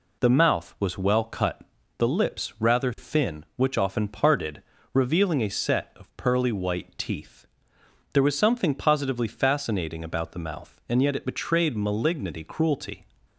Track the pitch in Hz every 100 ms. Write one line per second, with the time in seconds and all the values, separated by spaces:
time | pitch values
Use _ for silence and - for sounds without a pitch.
0 | _ _ 123 131 165 87 - - 95 101
1 | 95 110 110 - 95 - - _ _ _
2 | 117 175 202 - - - 113 123 127 113
3 | - 156 107 78 - - 131 117 98 -
4 | 107 - 151 131 78 73 _ _ _ 135
5 | 127 170 196 151 104 - - 117 - -
6 | 92 - 127 127 123 101 90 90 - -
7 | - 85 - - _ _ _ _ _ _
8 | _ 143 139 143 214 240 165 131 151 151
9 | 135 120 117 - 135 139 - 101 82 80
10 | 80 82 82 87 82 78 - _ - 123
11 | 139 139 131 - - 165 165 110 104 104
12 | 143 170 95 73 78 - 160 143 - -
13 | - _ _